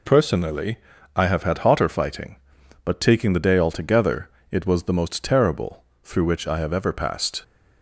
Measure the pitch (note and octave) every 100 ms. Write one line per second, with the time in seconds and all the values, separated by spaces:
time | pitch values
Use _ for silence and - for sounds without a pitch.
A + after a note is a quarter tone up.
0 | - C#3 - F#2+ E2 D2 F2+ A2+ _ -
1 | - - F#2 F2+ F2+ E2 A#2 D3+ F2+ -
2 | C#2+ - - - _ _ _ - - F2+
3 | - A#2 G#2+ F2 F#2+ F#2 E2 - D#2+ A2+
4 | F#2+ B1 - _ _ F#2+ F#2 F2+ - F2+
5 | E2+ - - C3+ G#2 D2 G1+ - _ _
6 | - - E2+ E2+ D#2 D#2+ D#2 F2+ G2 -
7 | D#2+ G1+ - - - _ _ _